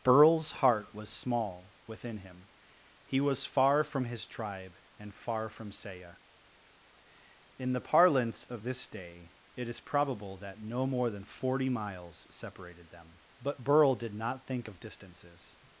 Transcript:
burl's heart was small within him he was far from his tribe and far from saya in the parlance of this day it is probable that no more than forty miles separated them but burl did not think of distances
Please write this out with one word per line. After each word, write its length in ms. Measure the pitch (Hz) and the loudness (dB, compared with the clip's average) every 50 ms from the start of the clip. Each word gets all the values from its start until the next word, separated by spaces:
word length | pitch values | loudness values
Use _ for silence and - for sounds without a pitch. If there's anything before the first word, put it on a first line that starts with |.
| _ | _
burl's 480 | 127 127 139 151 160 165 160 156 - | 8 8 10 10 8 8 4 0 -6
heart 420 | - - - 127 117 107 104 - - | -2 4 4 4 4 4 -2 -8 -10
was 160 | 104 107 101 | -10 -8 -8
small 640 | - - - 127 123 120 113 101 90 90 92 101 - - - | -8 -6 -2 0 0 0 0 -2 -6 -10 -14 -20 -20 -20 -12
within 340 | - 110 101 - 120 110 104 | -12 -10 -8 -8 -8 -8 -8
him 280 | 95 92 90 90 92 - - - - - - - - - - - - | -10 -12 -16 -18 -20 -20 -20 -20 -20 -20 -20 -20 -20 -20 -20 -20 -8
he 160 | - 135 135 | -2 0 2
was 240 | 143 143 139 - - | 2 2 0 0 -4
far 380 | - - 135 135 139 143 147 151 | 0 2 4 6 6 6 4 2
from 220 | - - 139 127 | 0 0 -2 -2
his 200 | 117 120 110 - | -2 -4 -8 -10
tribe 500 | - - - 113 104 98 95 95 95 90 - - - _ | -10 -8 -6 -6 -6 -6 -8 -10 -12 -14 -20 -20 -20 _
and 160 | - 107 104 98 | -12 -12 -12 -12
far 360 | - - - 113 110 110 107 | -8 -6 -2 -2 -2 -2 -4
from 220 | - - 110 104 | -6 -10 -10 -10
saya 420 | 98 - - 104 95 90 90 87 90 - - - _ - _ - _ - - - - - - - - - - - - - - - - - - - - - | -10 -10 -10 -10 -10 -10 -12 -16 -18 -20 -20 -20 _ -20 _ -20 _ -20 -20 -20 -20 -20 -20 -20 -20 -20 -20 -20 -20 -20 -20 -20 -20 -20 -20 -20 -12 -6
in 140 | 131 127 127 | -2 -2 -2
the 80 | 131 | -2
parlance 640 | - - - 160 180 180 147 131 120 117 110 - - | -2 4 6 6 6 8 6 4 2 0 -4 -8 -10
of 180 | - 123 107 | -8 -10 -6
this 240 | 101 123 127 - - - | -4 -6 -4 -4 -6 -8
day 440 | - 101 90 87 85 87 85 85 - - - _ - | -8 -10 -10 -10 -12 -16 -18 -20 -20 -20 -20 _ -8
it 120 | 127 123 117 | -8 -6 -6
is 120 | 117 - | -6 -8
probable 560 | - - - 143 147 139 123 104 104 98 95 | -8 -2 0 0 2 2 -2 -4 -6 -8 -8
that 260 | 90 101 98 95 107 | -8 -10 -12 -10 -10
no 240 | 107 107 120 123 131 | -8 -4 -2 -2 0
more 240 | 135 135 123 123 117 | 0 0 0 0 0
than 140 | 101 101 95 | -2 -4 -10
forty 440 | - - - - 127 131 131 131 131 | -12 -8 -4 -2 -2 0 0 0 0
miles 580 | 127 113 107 104 95 90 87 85 82 - - - | 0 -2 -2 -4 -6 -8 -10 -12 -14 -14 -14 -14
separated 600 | - - - 101 - - 92 87 85 85 85 82 | -12 -10 -10 -10 -10 -12 -14 -12 -14 -16 -18 -18
them 240 | - 85 85 82 82 - _ _ - - | -18 -18 -18 -20 -20 -20 _ _ -20 -4
but 220 | 120 143 143 - 120 | -4 -4 -4 -2 2
burl 300 | 139 143 156 151 139 127 | 6 8 8 8 8 6
did 200 | 110 117 110 104 | 2 -2 -6 -4
not 320 | 107 113 117 131 127 - | -4 -2 -4 -4 -4 -6
think 220 | - 131 123 113 | -4 -4 -4 -4
of 140 | 113 95 85 | -6 -12 -10
distances 760 | - 107 - - - 92 85 - - 87 85 85 - - - - - - - - | -12 -12 -12 -12 -14 -16 -16 -18 -18 -18 -18 -18 -18 -18 -18 -20 -20 -20 -20 -20